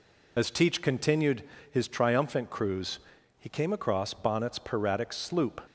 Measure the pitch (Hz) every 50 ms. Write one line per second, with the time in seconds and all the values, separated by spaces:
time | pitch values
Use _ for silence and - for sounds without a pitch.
0 | _ _ _ _ _ _ _ 120 113 - - - 170 170 - - - 147 131 120
1 | - 151 151 156 156 147 135 107 - - - - - - - 131 113 - - -
2 | 123 117 120 127 151 143 - 139 120 - - - 113 98 95 92 92 - - -
3 | - - - _ _ _ _ _ - 110 - - 147 175 208 196 - - 101 95
4 | 98 - - - - 113 107 110 113 123 - - - - - 110 104 101 98 101
5 | 117 - - - - - 175 175 147 113 - - - -